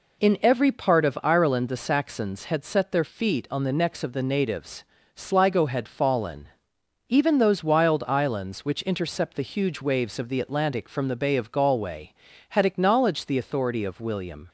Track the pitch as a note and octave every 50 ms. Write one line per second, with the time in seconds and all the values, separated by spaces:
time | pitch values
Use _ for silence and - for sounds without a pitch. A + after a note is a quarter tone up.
0 | _ _ _ _ G#3 G#3 G#3 - - A#3 B3+ A#3 C#4+ C#4 A#3 - - - E3+ D#3+
1 | D3+ C#3+ B2+ - - D3 E3 F3 E3+ D3 C3 B2 B2 B2 C3 B2 - - D3 C#3+
2 | C#3+ - - - A2 G2 F#2+ G2 - - E3+ D3 - - - G3 F#3+ _ - F3
3 | D#3 - - - A#3 A3 E3+ B2 - - C3+ C#3 C#3 C3+ C3 D#3 E3+ E3+ - -
4 | - B2+ B2 C3+ C3 C3 C3+ C#3+ C#3 A2+ G2+ E2 - - - - - _ _ _
5 | _ _ _ - - - F#3+ F#3 F#3 G3 F#3 F#3 D#3 C3 B2+ B2+ A2+ - - -
6 | D3 C3+ C3 A#2+ G#2 F2 D2+ C#2+ D2 - _ _ _ _ _ _ _ _ _ _
7 | _ _ A#3 C4+ C4 E4 D4+ C4+ A#3 G#3 G#3 - D#3 D#3 D3+ D#3+ E3 E3 D#3 D3
8 | D3 - C3 C#3 D3 C#3 A2+ G2+ F#2+ F#2+ F#2+ - - C#3+ C#3+ - - F#3+ F3+ -
9 | F3 D3+ - - E3+ - _ - C3 - - G#3 G3 F#3 D3 - C3+ C#3+ C3+ B2+
10 | B2 G#2 - - B2 A#2 C3 B2+ - - C3 D3 D#3 D3+ B2 A2+ - - - D3
11 | C3+ C3 B2+ A#2+ C#3+ C#3 C#3+ B2+ A2 - - C#3+ C#3 C#3+ C3+ A#2 G#2 F2+ D#2+ D#2
12 | D#2 - _ _ _ - - - _ _ - G#3+ G3 F#3+ _ - F#3 F#3+ A3 B3+
13 | C4 G#3+ D3+ - - - C#3 B2+ A#2 - - C#3 B2+ B2 A#2+ A2+ G2+ F#2+ F#2 -
14 | A2+ A2+ G#2+ G2+ F#2 F2 D#2 D2+ D2+ F2